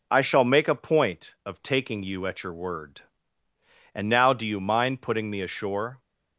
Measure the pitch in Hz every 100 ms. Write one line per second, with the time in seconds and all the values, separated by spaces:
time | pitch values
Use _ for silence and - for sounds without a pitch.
0 | _ 131 131 147 123 139 156 143 - 156
1 | 120 85 - _ - 90 - 135 127 107
2 | 95 95 92 90 92 85 90 82 76 69
3 | _ _ _ _ _ _ _ _ _ -
4 | 104 120 131 127 110 104 95 110 127 131
5 | - 110 107 101 90 - 104 101 113 131
6 | _ _ _